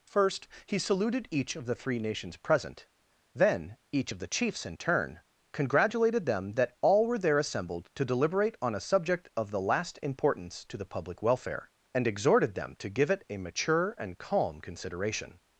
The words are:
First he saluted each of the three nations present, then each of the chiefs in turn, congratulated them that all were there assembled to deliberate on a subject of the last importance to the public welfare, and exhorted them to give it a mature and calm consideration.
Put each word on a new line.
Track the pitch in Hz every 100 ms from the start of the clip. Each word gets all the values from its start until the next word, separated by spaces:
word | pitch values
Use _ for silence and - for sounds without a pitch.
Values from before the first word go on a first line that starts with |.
| _
First | 202 196 - - -
he | - 196
saluted | - 190 220 247 220
each | 151 127
of | 165 120
the |
three | 117 131 120
nations | 110 101 95
present, | - - 151 76 - - _ _ _ _
then | 123 170 101 80 110 _
each | 143 123
of | 95
the | 90
chiefs | - 240 - -
in | 85
turn, | - 165 73 - _ _ _
congratulated | - 135 139 208 233 226 226 147
them | 101 98
that | 113 127 _
all | 151 202 226
were | 240
there | 180 147
assembled | 151 113 87 87 - -
to | 127
deliberate | 127 156 190 214 -
on | 123
a | 101 -
subject | 196 165 175 - -
of | 104
the | 101
last | 98 139 175 -
importance | 143 131 147 - 90 - -
to | 107
the | 98
public | 98 85 87
welfare, | 107 127 - 73 - _ _ 127
and | 117
exhorted | 101 123 233 143
them | 87 67 71
to | 104
give | 101 147
it | 196 -
a | 101
mature | 90 - - 160 185 226
and | 104 87
calm | - 202 101 76
consideration. | - 82 95 87 104 107 - 90 _